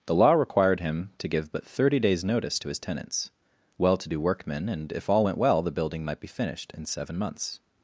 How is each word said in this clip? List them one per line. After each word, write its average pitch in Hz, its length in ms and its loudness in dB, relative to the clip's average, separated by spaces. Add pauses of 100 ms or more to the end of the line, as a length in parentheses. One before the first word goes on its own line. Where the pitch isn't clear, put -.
The 82 80 2
law 110 180 8
required 95 460 4
him 85 400 -4
to - 80 -6
give 78 240 -2
but - 140 -8
thirty 139 340 2
days' 95 240 2
notice 107 360 -2
to - 100 -8
his 73 100 -6
tenants, - 500 -6 (480)
well 92 200 4
to 87 120 -10
do 78 120 -4
workmen; 82 480 -2
and 78 240 -6
if - 160 -6
all 107 160 4
went 98 160 0
well 101 260 4
the 87 80 0
building 80 340 -2
might 73 160 -6
be - 60 -12
finished - 480 -8
in 80 100 -10
seven 80 320 -6
months. - 440 -6 (240)